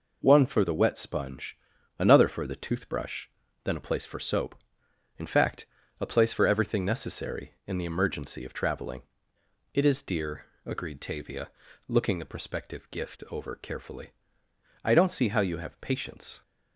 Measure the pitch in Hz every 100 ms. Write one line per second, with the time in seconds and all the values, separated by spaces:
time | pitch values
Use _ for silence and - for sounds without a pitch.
0 | _ _ 127 147 131 120 90 80 110 -
1 | - 76 67 67 - - _ _ _ _
2 | 92 139 120 - 71 67 - 120 - -
3 | - - - _ _ _ - 80 - 76
4 | - 78 - 101 65 - _ _ _ _
5 | _ - - 147 - - - _ _ _
6 | 104 - 113 - 98 104 107 101 92 117
7 | - - - 64 - _ - 92 85 85
8 | 95 78 71 - 62 - 85 76 64 64
9 | _ _ _ _ _ _ _ - 143 135
10 | - 85 78 73 - _ 120 - 85 71
11 | - 78 71 69 71 _ - - - 120
12 | - 90 80 87 - 85 - 73 _ -
13 | 78 - - 80 69 - - 65 - 65
14 | - _ _ _ _ _ _ _ 110 120
15 | 185 - 113 110 95 82 80 _ - 131
16 | - - - - _ _ _